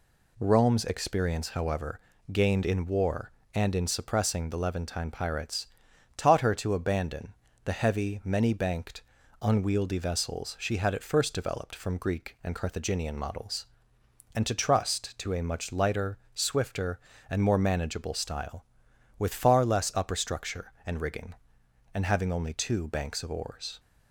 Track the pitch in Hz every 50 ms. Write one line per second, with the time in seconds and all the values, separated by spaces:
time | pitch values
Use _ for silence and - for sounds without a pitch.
0 | _ _ _ _ _ _ _ - 101 98 107 113 120 120 120 110 - - - -
1 | - - - 95 92 87 82 80 80 - - 87 82 80 78 76 76 - - -
2 | _ _ _ _ _ - 95 101 101 101 98 95 90 82 92 92 85 87 95 98
3 | 95 85 76 - - - _ _ _ _ - 104 104 101 95 90 87 87 - -
4 | - - - 110 98 - - 87 82 82 85 85 90 90 87 87 87 - - 85
5 | 82 80 - - 90 85 78 76 78 - - - - - - _ - _ - _
6 | _ _ _ - - 139 160 151 131 113 101 - - 107 101 90 85 98 98 98
7 | 90 80 71 71 76 - - _ _ _ _ _ _ - 92 - - 113 101 104
8 | 101 101 101 101 - 98 95 104 113 117 110 98 98 92 87 82 82 - - -
9 | _ _ _ _ _ - - - - 110 110 107 92 101 101 101 98 92 95 90
10 | 85 87 85 - - - - - - - - - - - 117 90 101 101 92 -
11 | - - - 151 143 - - 92 - - 50 - - _ - - - 95 90 90
12 | - 95 90 82 _ - - _ - 90 85 - - 87 - 92 80 - 98 87
13 | 82 76 73 71 71 71 - - - - - - - _ _ _ _ _ _ _
14 | _ _ _ _ - _ - 113 110 - 117 - - - 139 113 - - - -
15 | - - - - - 101 92 87 85 85 85 82 - - 90 92 98 101 101 101
16 | 98 98 98 - _ _ - - - - - 139 123 - - - 92 87 87 -
17 | _ - - - - - - 98 101 101 104 95 95 98 92 87 85 78 - 85
18 | - 82 - - - - 80 73 76 - - - _ _ _ _ _ _ _ _
19 | _ _ - - 107 92 - - - 123 127 127 127 117 110 98 92 - - 98
20 | 92 - 92 - - - 87 - - - - 90 - - - - - 87 87 80
21 | 80 76 - - - - 87 - _ _ _ _ _ _ _ _ _ - - 98
22 | 90 92 104 90 95 92 87 85 82 78 78 - - - 123 95 82 76 - 76
23 | 71 71 - - - 82 82 82 - - - - - - - - _ _ _ _
24 | _ _